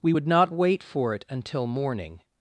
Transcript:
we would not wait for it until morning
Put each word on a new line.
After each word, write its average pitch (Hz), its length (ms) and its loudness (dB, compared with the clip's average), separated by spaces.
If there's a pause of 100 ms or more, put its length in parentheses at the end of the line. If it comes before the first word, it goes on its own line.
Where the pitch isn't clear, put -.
we 165 100 2
would 156 180 2
not 175 260 4
wait 180 300 2
for 120 320 -2
it 101 160 -8
until 127 360 -6
morning 120 540 -6 (200)